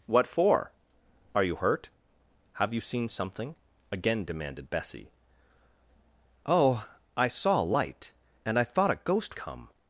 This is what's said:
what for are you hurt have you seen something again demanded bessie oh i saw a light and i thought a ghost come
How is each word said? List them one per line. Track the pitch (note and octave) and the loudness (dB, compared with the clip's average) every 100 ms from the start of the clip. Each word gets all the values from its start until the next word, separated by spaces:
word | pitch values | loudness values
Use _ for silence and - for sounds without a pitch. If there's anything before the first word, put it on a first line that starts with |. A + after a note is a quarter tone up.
| - | 4
what | A#2 B2+ | 4 4
for | - G3 - - _ _ _ _ _ _ | 2 4 4 0 _ _ _ _ _ _
are | G#2 | 0
you | F#2 E2 | 0 0
hurt | F#2 D3 - _ _ _ _ _ _ | 0 0 -6 _ _ _ _ _ _
have | - G#2+ | -4 -2
you | A#2 | -2
seen | - B2 A#2 | -4 -6 -4
something | - F#2+ - B2 E3 _ _ _ | -4 -6 -6 -12 -12 _ _ _
again | G2 A2+ A2+ | -2 0 0
demanded | E2+ D#2+ D2 C#2 C2+ | -4 -6 -6 -10 -6
bessie | E2 - A1 - _ _ _ _ _ _ _ _ _ _ _ _ _ | -6 -6 -14 -16 _ _ _ _ _ _ _ _ _ _ _ _ _
oh | - F3 C3+ A#2+ - - _ | 2 4 4 2 -6 -20 _
i | - B2 | -2 -2
saw | - F#3+ F3 | 0 2 2
a | |
light | E2+ C3 D2+ - - _ _ _ | 2 0 0 -8 -16 _ _ _
and | A2 A2+ | 0 0
i | |
thought | A#2+ - G3 | 2 2 2
a | G2+ | 0
ghost | - F#3+ - | 0 -2 -2
come | - - B1 A#1 _ | -10 -10 -12 -16 _